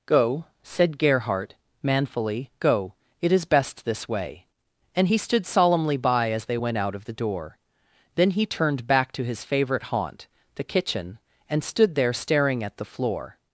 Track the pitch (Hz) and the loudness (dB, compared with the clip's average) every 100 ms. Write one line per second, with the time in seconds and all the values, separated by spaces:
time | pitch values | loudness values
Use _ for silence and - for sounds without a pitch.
0 | - 147 117 143 - _ - - 175 147 | 4 4 4 -2 -10 _ -14 0 0 2
1 | 151 131 117 95 101 - _ _ 139 135 | 2 2 0 -4 -4 -14 _ _ -2 0
2 | 139 - 110 110 135 _ 156 113 95 _ | 0 -2 -4 -4 -8 _ 2 2 -2 _
3 | _ _ 170 185 165 147 127 - - 110 | _ _ 0 0 4 2 2 -8 -6 -6
4 | - 107 82 71 _ _ _ _ _ - | -4 -4 -6 -10 _ _ _ _ _ -2
5 | 185 220 - 233 180 202 175 170 156 139 | 2 0 2 -2 2 4 4 4 2 0
6 | 127 123 113 110 - 120 120 113 101 98 | 2 2 2 -2 -2 -4 -2 -2 -2 -4
7 | 104 113 113 92 78 _ _ _ _ _ | -10 -6 -4 -4 -8 _ _ _ _ _
8 | _ - 185 185 214 - 156 139 117 135 | _ 0 2 2 -4 0 0 0 2 0
9 | 131 - 120 113 - 139 131 131 - 117 | 0 -6 -6 -6 -2 -2 0 -2 -2 -4
10 | 82 - - _ _ - - 190 - - | -4 -8 -20 _ _ -12 -2 -2 -2 -6
11 | 87 110 _ _ _ 151 - - 214 147 | -8 -14 _ _ _ -4 -4 2 2 4
12 | 120 120 - 151 139 123 104 - - - | 0 -2 0 2 2 0 -6 -8 -12 -4
13 | 123 87 67 _ _ | -2 -2 -8 _ _